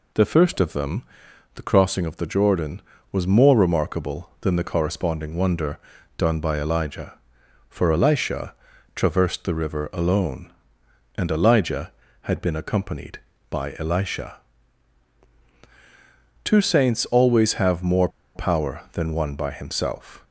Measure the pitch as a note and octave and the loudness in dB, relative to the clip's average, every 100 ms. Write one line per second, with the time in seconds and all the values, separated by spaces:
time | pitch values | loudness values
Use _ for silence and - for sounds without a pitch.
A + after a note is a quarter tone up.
0 | _ - G#2 D#3 F3 - F2 D2+ C#2+ G2 | _ 0 2 4 4 2 -2 -2 -4 -4
1 | - - - - _ - - G2 F#2+ - | -8 -20 -20 -20 _ -14 2 2 4 0
2 | E2 - E2 G2 G2+ F2+ D2+ F#2 _ _ | -4 -6 -4 0 2 2 -2 -10 _ _
3 | _ G2 F2+ G#2 C#3 B2 F2+ E2 D#2 E2+ | _ -4 2 6 6 6 4 2 -2 -6
4 | C#2+ D2 - _ G2+ F2 E2+ F2 D#2 - | -6 -8 -12 _ -2 -2 0 -2 -2 -2
5 | F2 D#2+ D#2 E2 F#2 E2+ D2 D2 - - | -4 -2 -6 -2 0 0 -4 -6 -16 -20
6 | _ - E2 D#2+ D#2 D2+ D2 E2 D#2 E2 | _ -2 -2 0 -2 -2 -2 -2 -2 -8
7 | D#2 - _ _ _ _ _ - E2+ D#2+ | -16 -18 _ _ _ _ _ -2 0 4
8 | B2 D3 - C2+ - _ _ - _ - | 2 2 -2 -6 -8 _ _ -20 _ -2
9 | F#2 F#2 F2+ - - D#2+ D#2 D#2 D2+ - | 0 2 0 0 -4 -2 -2 -4 -6 -2
10 | F2 G2+ E2+ C2 E2+ _ _ _ _ _ | 0 2 0 -6 -14 _ _ _ _ _
11 | _ - E2+ D#2+ G2+ A#2+ F2 C#2 E2+ _ | _ -6 -2 2 4 4 2 -6 -8 _
12 | _ _ - F#2 F2 D#2 - G2+ - D2+ | _ _ -4 -2 -2 -4 -4 -4 -4 -10
13 | - - _ _ _ D#2 C#2+ D#2 D#2+ F2 | -10 -18 _ _ _ -6 -6 -6 -2 -2
14 | G2 - A#1+ - _ _ _ _ _ _ | -2 -8 -12 -16 _ _ _ _ _ _
15 | _ _ _ _ _ _ - _ _ _ | _ _ _ _ _ _ -20 _ _ _
16 | _ _ _ _ - G#3+ - D3+ C3 A2 | _ _ _ _ 2 2 4 4 4 0
17 | - B2 B2+ A#2 A2 - F#2 F2 F2+ F2+ | 0 2 4 4 2 2 0 0 0 2
18 | F2+ _ _ - - E2 C#2+ B1+ - - | 0 _ _ -6 -2 0 -2 -8 -10 -4
19 | D#2+ D#2+ D2+ C#2+ C#2+ - C#2+ - C#2+ - | -4 -2 -4 -4 -6 -6 -10 -4 -4 -6
20 | - - _ | -14 -20 _